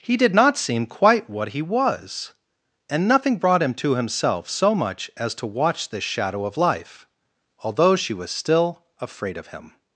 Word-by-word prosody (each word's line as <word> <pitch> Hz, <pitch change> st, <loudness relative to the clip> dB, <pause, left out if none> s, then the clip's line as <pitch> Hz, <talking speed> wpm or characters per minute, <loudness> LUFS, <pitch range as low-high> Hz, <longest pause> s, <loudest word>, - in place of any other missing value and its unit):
He 245 Hz, 0 st, +1 dB
did 245 Hz, -4 st, +4 dB
not 280 Hz, +8 st, +6 dB
seem 115 Hz, -, -2 dB
quite 210 Hz, -, +4 dB
what 105 Hz, +1 st, -5 dB
he 140 Hz, +8 st, -5 dB
was. 235 Hz, +11 st, -2 dB, 0.6 s
And 155 Hz, +7 st, 0 dB
nothing 270 Hz, 0 st, +3 dB
brought 180 Hz, 0 st, +3 dB
him 130 Hz, -7 st, 0 dB
to 140 Hz, +1 st, 0 dB
himself 115 Hz, -7 st, -2 dB
so 200 Hz, +3 st, +2 dB
much 105 Hz, -, -4 dB
as 115 Hz, -1 st, -5 dB
to -, -, -8 dB
watch 155 Hz, +10 st, -2 dB
this 105 Hz, -3 st, -7 dB
shadow 100 Hz, +1 st, -3 dB
of 100 Hz, 0 st, -7 dB
life; -, -, -2 dB, 0.5 s
although 165 Hz, -, +3 dB
she 180 Hz, -11 st, -2 dB
was 90 Hz, -4 st, -9 dB
still 170 Hz, +2 st, 0 dB, 0.2 s
afraid -, -, -8 dB
of -, -, -12 dB
him. -, -, -16 dB
160 Hz, 180 wpm, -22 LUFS, -, 0.6 s, not